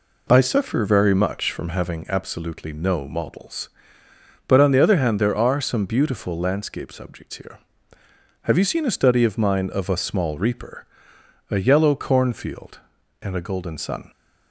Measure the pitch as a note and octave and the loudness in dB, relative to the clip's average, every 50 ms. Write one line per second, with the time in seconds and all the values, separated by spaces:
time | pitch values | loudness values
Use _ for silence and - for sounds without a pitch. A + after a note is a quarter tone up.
0 | _ _ _ _ _ - - C3 C3 - - C#4 - - - A#2+ G#2+ G2 G#2+ G2+ | _ _ _ _ _ 4 4 4 4 4 0 0 0 0 -2 -2 2 4 4 6
1 | G#2 G#2 G2 F#2+ G2+ D#2+ - - - - - - F2 E2 D#2+ F#2 F2 F2+ E2+ D#2+ | 6 6 4 4 2 0 0 -4 -6 -6 -6 -4 -6 -2 -2 -2 -2 -2 -4 -6
2 | - - F#2+ F#2+ - - - F#2+ D#2+ E2 D#2+ - - F2 D2+ D2+ E2 F#2+ F2+ D#2 | -6 -4 -4 -4 -4 -4 -8 -6 -6 -6 -8 -8 -10 -10 -8 -4 -2 0 0 -2
3 | C#2 C#2+ D2+ E2 D#2+ C#2+ - - - - - - - - _ _ _ _ _ _ | -4 -4 -6 -6 -6 -6 -10 -16 -18 -14 -12 -12 -12 -14 _ _ _ _ _ _
4 | _ _ - _ - - _ _ _ - C3 C3+ C#3+ C#3+ C3+ C3 D3+ G3 G3+ D#3 | _ _ -20 _ -20 -20 _ _ _ 4 6 6 6 6 6 4 4 4 4 2
5 | C3 A#2+ G#2+ G2+ G#2+ G#2 - G2+ A#2 B2 C3+ C#3+ - - - A2 G2+ F#2 A2 B2 | 2 0 2 2 0 0 2 2 0 0 0 -2 -4 -2 -2 -2 -2 0 0 0
6 | D3 D3+ C3 - - F#2 E2+ E2+ F2 F2+ F#2+ G2+ G#2 - - E2+ C#2 C2 - - | 0 0 -2 -6 -4 -6 -4 -2 -2 -2 -2 -4 -6 -8 -10 -10 -10 -10 -12 -18
7 | - - - - - _ - - - - - - _ _ _ _ _ _ - _ | -18 -18 -18 -20 -16 _ -16 -14 -14 -18 -18 -20 _ _ _ _ _ _ -20 _
8 | _ _ _ _ _ _ _ _ _ - A#2 E3+ G3 - - E4 D#4 C4 - - | _ _ _ _ _ _ _ _ _ 0 2 2 2 2 0 -2 -2 -2 -2 2
9 | - B2+ A#2+ B2 A#2+ A2 G2 - G#2+ G2+ G2 G2 F#2 F#2 - G2 F2+ G2 F#2 - | 2 4 4 4 2 2 2 0 0 0 2 0 -2 -2 -4 -4 -2 -2 -2 -2
10 | - - - F#2+ F2 D#2+ D2+ D2 F#2+ A#2+ A#2+ - - - - - - _ _ _ | -4 -4 -2 -2 -2 -2 -2 -2 -2 -2 -2 -4 -12 -16 -16 -18 -20 _ _ _
11 | _ _ _ - _ _ _ _ _ _ G#2+ G2 F#2 A#2+ C#3 D#3 D#3+ D3 C#3+ - | _ _ _ -20 _ _ _ _ _ _ -4 0 4 4 4 6 4 2 0 -2
12 | - - C3+ C3 C3 B2+ A2+ - - D#2+ C#2 - - - - - _ _ _ _ | 0 0 2 2 2 0 -2 -4 -8 -8 -8 -10 -14 -18 -20 -20 _ _ _ _
13 | _ _ _ _ - G2+ F#2 F2+ F2 - F#2+ F#2+ F2 F2 D#2+ D2 - - B1 - | _ _ _ _ -8 -4 -4 -4 -4 -4 -6 -4 -4 -6 -8 -8 -6 -8 -8 -8
14 | - - _ _ _ _ _ _ _ _ | -8 -16 _ _ _ _ _ _ _ _